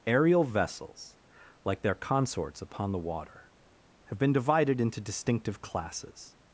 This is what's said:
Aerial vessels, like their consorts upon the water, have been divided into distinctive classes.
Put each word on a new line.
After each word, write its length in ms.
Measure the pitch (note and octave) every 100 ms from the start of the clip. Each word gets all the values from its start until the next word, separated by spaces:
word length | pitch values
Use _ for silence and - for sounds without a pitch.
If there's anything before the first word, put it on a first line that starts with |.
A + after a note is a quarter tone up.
| -
Aerial 360 | B2 D#3+ F3
vessels, 720 | C#3+ G#2 E2+ - - - - - _ - - -
like 200 | G2 G2
their 140 | G#2 F#2+
consorts 640 | - C3+ C3 - D2 -
upon 320 | F2 - G2+
the 40 | F#2
water, 540 | E2 D#2+ D2+ - - _ - _ _ _ -
have 120 | G2
been 140 | C#3
divided 480 | C#3 B2 D#3 C#3+ B2
into 220 | A#2 A2
distinctive 580 | G#2+ - - A#2 - G2
classes. 760 | - F#2 E2 - - - - - _